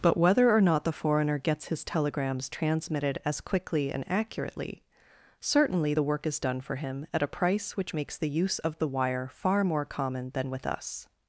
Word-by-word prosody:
But 170 -2 +5
whether 190 +9 +7
or 220 -1 +7
not 160 -6 +5
the 165 - +1
foreigner 150 -1 +1
gets 150 +2 -1
his 165 - -3
telegrams 135 -4 -1
transmitted 155 -3 -1
as 150 -1 -1
quickly 160 -7 -1
and 135 - -3
accurately, 215 +5 -3 0.6
certainly 180 - +3
the 150 0 +3
work 150 +2 -1
is 155 -2 0
done 130 -1 -1
for 130 - -5
him 135 +1 -6
at 160 -3 +1
a - - +3
price 195 +7 0
which 185 -4 -4
makes 150 -2 -4
the 155 - -1
use 170 +6 +1
of 160 0 -3
the 155 - +1
wire 130 -1 -1
far 190 +9 +1
more 155 -6 +1
common 130 -3 -4
than 130 -1 -3
with 130 -1 -6
us. - - -5
150 Hz, 195 wpm, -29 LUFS, 140-170 Hz, 0.6 s, whether